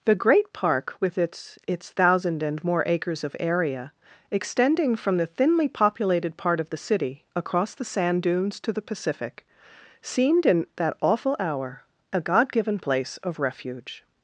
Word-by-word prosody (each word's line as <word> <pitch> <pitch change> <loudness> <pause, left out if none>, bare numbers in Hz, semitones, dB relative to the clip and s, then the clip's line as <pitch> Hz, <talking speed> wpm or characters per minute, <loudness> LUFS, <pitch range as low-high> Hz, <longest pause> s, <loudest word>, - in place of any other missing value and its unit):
The 215 - +6
great 405 - +5
park, - - -1
with 185 0 -1
its 170 -1 -3
its 180 -1 -4
thousand 180 -3 +3
and 155 +1 -3
more 175 -1 +1
acres 170 -2 -1
of 145 -1 -6
area, 155 -6 -1 0.4
extending 250 +6 +2
from 195 -4 0
the 170 - +1
thinly 290 - +3
populated 190 -8 +1
part 175 -2 +1
of 160 -1 -4
the 160 - -6
city 145 - -2
across 175 +3 -1
the 260 - -7
sand 180 -5 0
dunes 185 +3 -1
to 220 - -2
the 215 -1 -7
Pacific, 215 - -5 0.6
seemed 305 +7 +2
in 170 -3 +4
that 160 -3 -1
awful 270 +6 +2
hour 135 -8 -4 0.3
a 185 - +1
God 230 - +3
given 215 -3 0
place 130 -6 -2
of 175 -5 -6
refuge. 130 -2 -6
180 Hz, 165 wpm, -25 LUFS, 160-215 Hz, 0.6 s, The